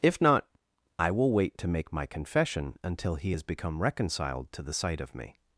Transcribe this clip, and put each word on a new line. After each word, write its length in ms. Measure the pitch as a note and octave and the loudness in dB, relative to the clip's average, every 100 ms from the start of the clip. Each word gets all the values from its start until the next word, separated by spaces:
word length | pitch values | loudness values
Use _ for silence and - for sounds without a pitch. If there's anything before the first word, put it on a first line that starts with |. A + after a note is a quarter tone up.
If 180 | E3 - | 4 6
not, 280 | D#3 C3+ - _ _ _ _ - | 6 6 2 _ _ _ _ 0
I 140 | E2+ | 2
will 200 | G2+ C3+ | 4 4
wait 260 | G#2+ F#2+ - | 4 2 0
to 80 | F2 | 0
make 260 | E2 - | 0 -2
my 120 | D2+ | -6
confession 720 | C#2+ D#2+ D2 D3+ D#3+ D#2+ C#2+ - | -4 -6 -2 0 0 -2 -6 -6
until 320 | F2+ F2 F2+ | -6 -2 -2
he 180 | D#2 F#2+ | -2 -2
has 120 | E2 | -4
become 380 | - E2+ E2+ D#2 | -4 -6 -4 -2
reconciled 720 | A2+ - F#2+ - C#2 C2 C2 | -2 0 -4 -2 -4 -6 -10
to 100 | - | -12
the 100 | C#2+ | -8
sight 280 | - F#2 D#2 | -4 -4 -4
of 140 | C2+ | -8
me. 240 | B1 G#1+ _ _ | -10 -14 _ _